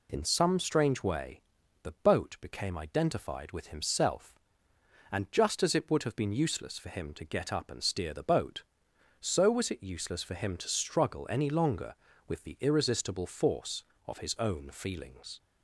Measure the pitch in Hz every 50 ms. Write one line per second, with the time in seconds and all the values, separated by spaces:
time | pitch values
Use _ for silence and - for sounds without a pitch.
0 | _ - - 71 73 - - - 170 175 185 180 - - - 160 147 143 131 -
1 | - 98 82 73 65 65 - - _ _ _ _ _ _ _ _ - 78 - _
2 | _ 208 196 117 82 - - _ - - - - 104 98 90 80 78 78 - 151
3 | 165 160 - 104 - - 69 65 73 - - 85 - - - 76 - - - -
4 | 160 107 67 - - - - _ _ _ _ _ _ _ _ _ _ _ _ -
5 | - - - 202 101 - - - 226 - - - 202 160 - 160 - - 156 147
6 | - 123 - - 107 101 101 127 160 156 - - - - - - - 104 - 98
7 | 82 76 - - 82 - - 92 82 - 107 87 - - 65 60 - - - -
8 | 87 80 73 71 - - 175 135 80 - - - - _ _ _ _ _ _ _
9 | _ _ _ _ - - - - 185 214 233 247 233 - - - 95 95 90 82
10 | - - 90 87 - - 95 - - 98 90 82 - - - - - - - 165
11 | 147 120 - 73 69 - 104 131 151 143 147 165 165 151 107 78 65 57 - _
12 | _ - - _ _ - 82 - - - 73 _ - 143 151 156 127 120 117 -
13 | - - 92 95 90 - - - - 139 82 60 - - - - - _ _ _
14 | _ - - - - 78 - - 113 107 92 73 71 69 - - - 98 92 80
15 | 65 64 65 - - - - - _ _ _ _